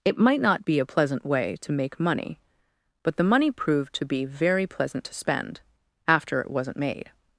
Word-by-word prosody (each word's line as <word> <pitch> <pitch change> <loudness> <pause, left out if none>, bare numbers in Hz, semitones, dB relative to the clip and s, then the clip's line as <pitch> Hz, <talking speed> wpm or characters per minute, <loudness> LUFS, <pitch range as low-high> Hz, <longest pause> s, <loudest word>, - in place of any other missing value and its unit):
It 195 - +2
might 260 +6 +5
not 205 0 +3
be 155 -4 +2
a 130 - +1
pleasant 140 -2 0
way 140 -2 0
to - - -7
make 135 +1 -3
money, 170 0 -1 0.6
but 165 -2 -1
the 175 - +3
money 260 - +5
proved 145 - -1
to 150 - -2
be 135 -1 -2
very 170 +8 +1
pleasant 185 - -5
to - - -10
spend, - - -3 0.5
after 160 -2 +4
it - - -6
wasn't 130 0 -4
made. 140 -1 -5
155 Hz, 195 wpm, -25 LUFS, 140-190 Hz, 0.6 s, might